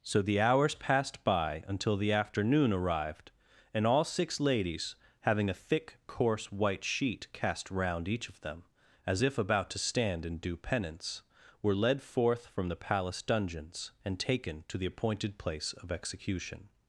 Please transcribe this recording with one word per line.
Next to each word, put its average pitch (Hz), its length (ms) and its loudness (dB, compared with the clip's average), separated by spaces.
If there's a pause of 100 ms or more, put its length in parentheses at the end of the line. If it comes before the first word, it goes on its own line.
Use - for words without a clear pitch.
So 104 200 2
the 101 160 2
hours 131 340 4
passed - 500 0
by 80 440 2
until 101 280 0
the 104 160 0
afternoon 107 640 2
arrived, 82 580 -2 (420)
and 107 120 2
all 131 180 4
six - 360 -4
ladies, 104 560 0 (260)
having 104 280 2
a - 100 -4
thick - 380 -2 (100)
coarse 113 440 0
white 101 320 0
sheet - 500 -2
cast - 360 -2
round 90 380 0
each 113 200 -2
of - 140 -20
them, 82 220 -10 (420)
as 92 160 2
if 135 180 2
about 101 320 2
to - 80 -8
stand 95 460 0
and 82 160 -4
do 87 160 -4
penance, 87 680 -4 (400)
were 101 140 2
led 123 240 2
forth 120 460 0
from 90 240 -2
the 82 60 -2
palace 92 440 -2
dungeons 85 680 -2 (120)
and 95 160 -4
taken 80 500 -4
to - 100 -6
the 92 80 0
appointed 107 500 -2
place - 380 -6
of 90 180 -10
execution. 90 800 -8 (200)